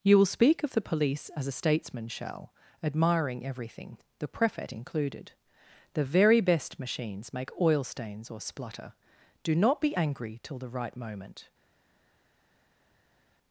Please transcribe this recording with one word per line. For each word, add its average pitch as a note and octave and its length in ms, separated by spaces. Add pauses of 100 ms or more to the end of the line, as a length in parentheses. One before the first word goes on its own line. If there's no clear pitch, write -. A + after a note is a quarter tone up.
You G3+ 140
will G3 80
speak B3+ 380
of C#4 80
the - 100
police D3+ 540
as C3+ 100
a C3+ 60
statesman D3+ 560
shall, - 460 (300)
admiring D#3 640
everything, B2 520 (220)
the D3 80
Prefet - 460
included. C#3 600 (640)
The D3+ 100
very G3 380
best F3 380
machines A2 560
make B2+ 160 (100)
oil D#3 220
stains A2 480
or A2 100
splutter. - 540 (480)
Do D#3+ 140
not A3 260
be D4 140
angry C3 500
till C3 160
the B2 100
right A#2+ 280
moment. G#2+ 520 (2000)